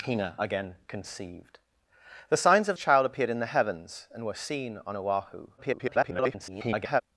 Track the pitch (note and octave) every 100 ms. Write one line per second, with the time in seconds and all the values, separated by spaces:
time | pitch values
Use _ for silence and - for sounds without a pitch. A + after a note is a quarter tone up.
0 | - A#2 F#2+ E2 G2+ G2+ G2 F2+ - G#2
1 | F#2+ - F#2 F2 - - _ _ _ _
2 | - - - D3+ F3+ G3 G#3 F#3 - C#3
3 | C3 - A#2+ A#2 A2+ C#3 G#2+ E2+ E2 -
4 | - A2+ A2+ F#2+ - D3 B2 G#2 G2+ G2+
5 | G2 G2 G2 - D#2 _ C#3+ A#2+ B2+ -
6 | - F2+ C3 G2+ - F#2+ A#2+ A2 - C#3
7 | _